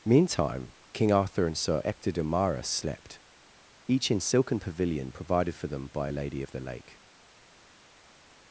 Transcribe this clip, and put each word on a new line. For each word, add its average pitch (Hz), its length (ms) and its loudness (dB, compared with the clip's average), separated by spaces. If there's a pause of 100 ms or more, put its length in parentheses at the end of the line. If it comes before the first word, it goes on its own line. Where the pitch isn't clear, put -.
Meantime 80 680 4 (200)
King 107 180 2
Arthur 98 340 2
and 80 100 -2
Sir 78 300 0
Ector - 260 -2
de 82 120 -2
Maris 80 440 0
slept - 520 -8 (680)
each 127 220 0
in 107 100 2
silken 123 400 2
pavilion 80 520 -2
provided 87 420 0
for - 140 -8
them 69 220 -8
by 71 200 -4
a 69 60 -4
Lady 71 320 -6
of 69 100 -8
the 67 80 -10
Lake. 62 400 -12 (1500)